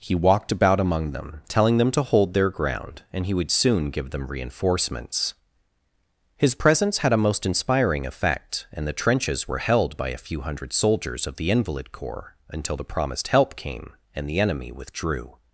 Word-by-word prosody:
He 100 -2 -2
walked 95 +4 +3
about 95 -1 +4
among 80 -5 0
them, 75 +3 -11
telling 110 +1 +4
them 120 +2 +4
to 150 - +2
hold 100 -8 +3
their 95 -1 +3
ground 75 -7 -5
and 95 -1 -4
he 100 - -1
would 90 -4 -1
soon 100 - +3
give 70 -1 -6
them 70 -2 -7
reinforcements. 70 +8 -2 1.0
His 135 -3 +3
presence 160 +9 +4
had 135 -5 +2
a 115 - +5
most 105 -2 +1
inspiring 95 - +1
effect, - - -3
and 75 - -6
the 75 - -4
trenches 125 +2 +1
were - - -4
held - - +1
by 65 - -4
a 60 - -8
few - - -7
hundred 75 -1 -8
soldiers 105 - +1
of - - -9
the 85 +5 -1
Invalid 95 - -1
Corps - - -11 0.2
until - - -5
the - - -9
promised - - -4
help - - +3
came - - -10 0.2
and 75 0 -6
the 85 +6 -1
enemy 70 -12 -1
withdrew. - - -7
95 Hz, 185 wpm, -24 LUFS, 75-110 Hz, 1.0 s, a